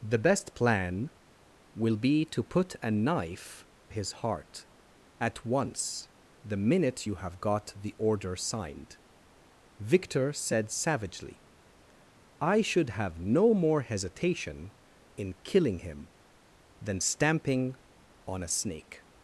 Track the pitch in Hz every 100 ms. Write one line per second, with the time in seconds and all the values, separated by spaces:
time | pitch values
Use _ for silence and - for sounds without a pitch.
0 | 107 117 151 196 - - 120 104 90 92
1 | 139 - - - - - - 107 113 110
2 | 123 151 156 - 113 175 185 - 113 107
3 | 120 170 85 92 - - - - - 110
4 | 95 - 117 87 - - - - - -
5 | - - 117 - 113 135 135 - - -
6 | - - - - 107 101 104 185 139 123
7 | 107 95 92 90 107 104 - 101 101 -
8 | 110 107 95 92 - 117 82 69 - -
9 | - - - - - - - - 104 180
10 | - 139 135 147 - 110 110 - 170 143
11 | 98 - - - - - - - - -
12 | - - - - 151 214 - 180 139 110
13 | 98 82 90 139 226 214 160 151 123 107
14 | 92 - 175 170 - 73 95 - - -
15 | - - 98 90 - 196 143 87 85 73
16 | - _ - - _ - - - - 95
17 | - - 151 160 - 131 127 131 - -
18 | - - - 92 87 - 107 78 - -
19 | - -